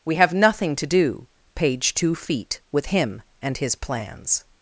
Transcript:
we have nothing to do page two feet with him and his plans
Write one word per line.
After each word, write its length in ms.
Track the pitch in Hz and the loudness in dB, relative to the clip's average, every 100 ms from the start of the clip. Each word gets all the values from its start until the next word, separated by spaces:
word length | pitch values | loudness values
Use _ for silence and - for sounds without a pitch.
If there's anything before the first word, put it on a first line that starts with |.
we 120 | - | -2
have 180 | - 175 | 4 4
nothing 420 | 180 214 214 175 143 | 6 4 4 -4 -2
to 100 | 143 | 0
do 400 | 185 151 - - _ _ | 2 2 0 -14 _ _
page 400 | - 156 127 - | -2 0 0 -2
two 220 | - 165 | 0 -2
feet 460 | 165 - 135 - - _ | -2 -4 -4 -4 -12 _
with 160 | 143 - | -2 0
him 280 | 196 127 98 - _ | 0 0 -4 -16 _
and 160 | 139 131 | -6 -4
his 160 | 135 | -4
plans 720 | - - 120 104 - - - _ _ | -4 -6 -6 -6 -12 -6 -6 _ _